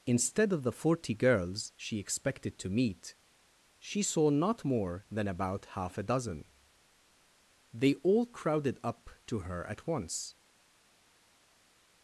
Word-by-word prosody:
Instead 125 - +4
of 170 -7 +1
the 120 - +1
forty 160 -1 +1
girls 110 -2 +2
she 110 - -5
expected 100 - -3
to 95 - -6
meet, 110 -2 -1 0.6
she 205 - -3
saw 160 -6 +4
not 170 +8 +2
more 105 - -1
than 105 -1 -1
about 95 +1 -3
half 90 -1 -7
a 105 - -3
dozen. 110 - -2 1.3
They 135 +4 +4
all 210 +7 +4
crowded 155 - -1
up 115 0 -6 0.2
to 115 - -3
her 90 -3 -7
at - - -10
once. - - -3
120 Hz, 130 wpm, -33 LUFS, 100-150 Hz, 1.3 s, Instead